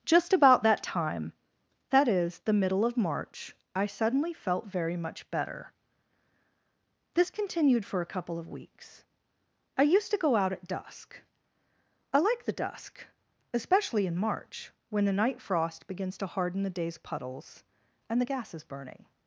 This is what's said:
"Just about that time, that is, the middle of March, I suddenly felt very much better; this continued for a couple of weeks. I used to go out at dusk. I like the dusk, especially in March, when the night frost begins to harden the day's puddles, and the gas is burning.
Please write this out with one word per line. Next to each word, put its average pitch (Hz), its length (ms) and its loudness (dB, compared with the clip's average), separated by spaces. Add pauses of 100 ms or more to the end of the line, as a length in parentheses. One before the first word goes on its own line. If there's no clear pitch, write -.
"Just - 280 4
about 277 300 8
that 220 200 2
time, 160 500 -4 (560)
that 269 180 4
is, 175 380 0
the 214 80 2
middle 190 300 2
of 233 140 0
March, 160 580 -4 (200)
I 196 100 2
suddenly 269 480 0
felt 185 320 -2
very 175 320 -2
much - 320 -8
better; - 440 -6 (1400)
this 349 160 4
continued 294 560 2
for 185 160 -2
a 165 100 -8
couple 175 280 -6
of 165 100 -10
weeks. - 560 -16 (720)
I 277 60 6
used 330 260 4
to 403 80 0
go 277 180 2
out 190 180 2
at - 140 -10
dusk. - 540 -10 (920)
I 277 60 6
like 440 240 0
the 208 100 -4
dusk, - 540 -8 (440)
especially 240 540 2
in 170 100 -2
March, - 560 -6 (160)
when 208 160 0
the 202 80 2
night 220 300 0
frost 165 440 -2
begins 185 300 -6
to 190 120 -6
harden 180 340 -2
the 196 80 -2
day's 170 260 -4
puddles, 135 680 -10 (440)
and 240 140 0
the 247 100 -2
gas 262 240 -6
is 156 80 -10
burning. - 440 -12 (200)